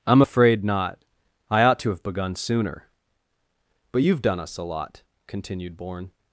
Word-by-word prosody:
"I'm 125 +3 +8
afraid 120 -5 +6
not. 100 -3 -2 0.5
I 110 +1 +4
ought 125 0 +5
to 115 - -3
have 95 -5 -5
begun 95 -2 -5
sooner." 115 +2 -3 1.1
"But 125 - +3
you've 170 -1 +2
done 90 -1 0
us 80 - -11
a 85 - -7
lot," 80 -2 -9 0.2
continued 90 -3 -9
Bourne. 90 +1 -11
100 Hz, 160 wpm, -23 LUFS, 90-115 Hz, 1.1 s, I'm